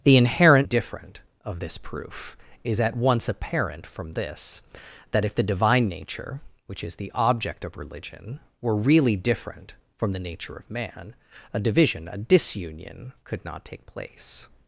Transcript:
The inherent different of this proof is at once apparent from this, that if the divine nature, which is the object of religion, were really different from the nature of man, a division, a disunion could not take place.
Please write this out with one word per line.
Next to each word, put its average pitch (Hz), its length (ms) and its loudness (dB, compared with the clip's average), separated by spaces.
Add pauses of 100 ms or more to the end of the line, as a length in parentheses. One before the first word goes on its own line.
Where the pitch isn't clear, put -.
The 135 140 10
inherent 135 500 6
different - 600 -4 (220)
of 90 160 -8
this 85 180 -6
proof - 600 -12 (260)
is 110 160 0
at 113 160 0
once 120 320 2
apparent 98 580 -4
from 82 280 -12
this, - 480 -4 (500)
that 104 140 2
if 104 100 -4
the 113 80 2
divine 107 440 2
nature, 87 520 -8 (260)
which - 180 -10
is 87 120 -8
the 101 180 -10
object 113 520 0
of 82 100 -12
religion, 76 640 -12 (220)
were 113 140 2
really 127 400 6
different - 600 -4 (220)
from 101 160 -2
the 92 60 -4
nature 87 360 -10
of - 140 -18
man, 107 440 -10 (380)
a 117 80 -2
division, 107 480 2
a 98 100 -10
disunion 90 920 -2 (120)
could - 200 -8
not 76 220 -10
take - 200 -16
place. - 640 -8 (200)